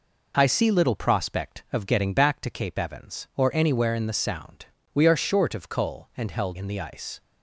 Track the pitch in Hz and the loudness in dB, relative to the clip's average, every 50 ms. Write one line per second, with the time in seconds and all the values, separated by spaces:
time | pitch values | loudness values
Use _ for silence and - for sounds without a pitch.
0 | _ _ _ _ _ _ - 147 143 131 - - 226 226 208 180 170 135 107 - | _ _ _ _ _ _ 2 2 4 4 4 2 2 4 4 4 2 2 0 0
1 | - - 110 95 - - - 85 78 _ _ - _ _ - 117 101 - 117 104 | 2 2 2 2 0 -2 -4 -4 -4 _ _ -20 _ _ -6 -6 -2 0 0 0
2 | 98 98 92 131 139 147 143 _ - 120 _ - 110 90 - 98 90 82 - - | 2 2 4 4 4 2 2 _ -8 -8 _ -4 -6 -4 -4 -4 -6 -6 -8 -14
3 | - - - - - _ _ - 131 127 - 156 160 160 135 117 117 113 117 117 | -16 -16 -16 -16 -16 _ _ 0 0 2 2 2 2 2 2 2 0 0 0 -2
4 | 110 107 110 - - - 90 78 - - - _ - _ _ _ _ _ _ 143 | -2 -2 -2 -2 -4 -4 -6 -6 -10 -16 -20 _ -20 _ _ _ _ _ _ 4
5 | 156 165 165 151 - - 196 202 175 - - 95 - - - - 107 82 - - | 4 4 4 4 0 0 2 2 2 0 -2 -8 -8 -6 -4 -2 -2 -2 -4 -10
6 | - _ _ - 113 98 - 120 104 92 87 92 98 98 104 98 85 - - - | -16 _ _ -8 -8 -6 -4 -4 -4 -4 -4 -6 -6 -6 -6 -6 -6 -8 -12 -14
7 | - - - - _ _ _ _ | -14 -14 -14 -16 _ _ _ _